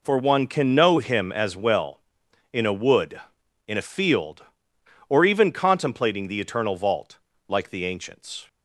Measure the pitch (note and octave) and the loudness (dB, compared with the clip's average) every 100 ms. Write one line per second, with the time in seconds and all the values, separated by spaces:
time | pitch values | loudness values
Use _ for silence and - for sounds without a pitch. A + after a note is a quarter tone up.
0 | - C3+ C3+ C#3 C3 D3+ C3+ C3+ F3 E3 | 0 0 2 2 0 0 2 4 6 4
1 | A#2 A#2 F#2 F#2 G#2+ F2+ A2+ G#2 C#2+ - | 0 -2 -2 -4 -4 -2 0 0 -2 -12
2 | _ _ _ _ _ B2 A2 G2+ B2 A#2+ | _ _ _ _ _ -2 -2 0 4 2
3 | E2 - - _ _ _ - G#2 - - | 2 -10 -20 _ _ _ -8 -8 -6 -4
4 | F#3+ A2+ D#2 - - _ _ _ _ _ | 0 0 -2 -16 -20 _ _ _ _ _
5 | _ C#3 F#3 G#3 G3 - F#3 F#3 D3 A2+ | _ 2 4 4 2 2 0 2 -2 -2
6 | A#2 G2+ G2 G2+ G2 A#2+ G#2+ F#2 G2+ E2 | -2 -2 -6 -6 -6 -4 -4 -2 -2 -2
7 | - - _ _ _ G2 - G2 F2+ F2+ | -6 -20 _ _ _ -4 -4 -6 -6 -6
8 | - - - - - _ | -12 -18 -18 -18 -18 _